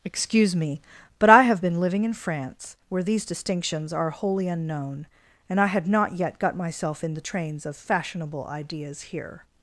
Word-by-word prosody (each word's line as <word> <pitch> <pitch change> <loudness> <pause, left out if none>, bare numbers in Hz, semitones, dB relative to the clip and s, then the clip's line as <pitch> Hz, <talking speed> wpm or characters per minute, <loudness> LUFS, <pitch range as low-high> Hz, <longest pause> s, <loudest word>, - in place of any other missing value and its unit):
Excuse 215 -5 +2
me, 155 -3 -3 0.4
but 215 - +6
I 225 +4 +13
have 230 -7 +2
been 175 -2 -1
living 190 +4 +1
in 230 - -1
France, 155 - -8
where 185 -1 -2
these 215 +2 -1
distinctions 170 -3 -4
are 160 0 -1
wholly 195 +2 -2
unknown, 155 -4 -6 0.4
and 190 +2 +1
I 200 - +6
had 195 -2 -1
not 210 -2 +2
yet 175 -3 -4
got 185 -2 -1
myself 165 -3 -5
in 160 -2 -4
the 155 - -8
trains 155 -4 -6
of 145 -1 -8
fashionable 155 -6 -4
ideas 150 0 -9
here." - - -11
175 Hz, 180 wpm, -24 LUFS, 155-195 Hz, 0.4 s, I